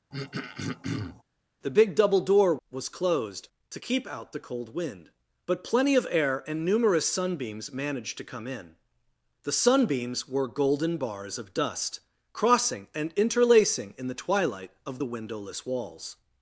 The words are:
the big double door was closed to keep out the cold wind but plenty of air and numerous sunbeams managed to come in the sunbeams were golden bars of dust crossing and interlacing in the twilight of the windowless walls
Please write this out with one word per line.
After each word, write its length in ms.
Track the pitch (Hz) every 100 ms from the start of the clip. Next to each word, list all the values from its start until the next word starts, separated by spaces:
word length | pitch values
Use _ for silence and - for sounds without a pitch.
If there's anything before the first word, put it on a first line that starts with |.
| _ 135 135 139 - - 104 - - 113 95 - _ _ _ _
the 80 | 147
big 240 | 135 220
double 280 | 160 202 190
door 380 | 156 202 190 143 _
was 160 | 127 -
closed 600 | - 180 156 107 92 - _ _
to 80 | -
keep 320 | - 254 -
out 240 | 131 113
the 80 | 147
cold 340 | - 120 117
wind 360 | 135 165 92 78 _ _ _ -
but 180 | 180
plenty 300 | - 240 277
of 140 | 269 190
air 320 | 165 143 131 -
and 160 | 156
numerous 480 | 165 214 226 170 -
sunbeams 600 | - 185 165 117 107 -
managed 440 | 131 143 135 107 -
to 60 |
come 240 | 104 120 117
in 280 | 123 85 80 _ _ _ _ _ _
the 80 | -
sunbeams 760 | - 240 269 220 131 120 123 -
were 220 | 131 127
golden 480 | 127 139 143 160 170
bars 420 | 123 101 101 123
of 160 | 104
dust 460 | - 139 92 - - _ _ _
crossing 560 | - 226 240 - 110 95
and 180 | 156 156 -
interlacing 760 | 226 240 240 233 208 - 98 117
in 100 | 127
the 60 |
twilight 580 | 127 - 196 165 95 95 _ -
of 140 | 127
the 80 | 131
windowless 600 | 117 110 110 101 95 -
walls 520 | 127 98 80 - - _ _